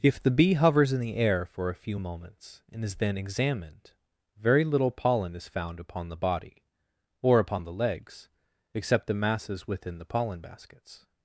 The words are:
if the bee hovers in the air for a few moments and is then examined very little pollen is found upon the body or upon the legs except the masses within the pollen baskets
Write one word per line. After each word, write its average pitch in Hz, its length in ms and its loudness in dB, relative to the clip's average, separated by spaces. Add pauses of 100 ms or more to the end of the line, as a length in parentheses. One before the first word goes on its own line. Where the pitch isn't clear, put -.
if 143 200 2
the 131 100 4
bee 165 220 4
hovers 147 380 4
in 131 80 -2
the 117 160 -6
air 101 300 2
for 90 240 -4
a 90 60 -6
few 101 240 -8
moments 87 720 -10
and 113 140 -8
is 98 120 -6
then 101 200 0
examined 98 800 -4 (420)
very 120 260 4
little 139 300 2
pollen 101 420 0
is 85 140 -12
found 85 320 -6
upon 85 260 -8
the 85 80 -10
body 90 480 -4 (580)
or 123 180 6
upon 92 240 -2
the 85 80 -10
legs 101 560 -6 (460)
except 113 320 0
the 107 80 -2
masses 104 520 -4
within 92 320 -8
the 85 60 -14
pollen 107 380 -4
baskets - 640 -20 (200)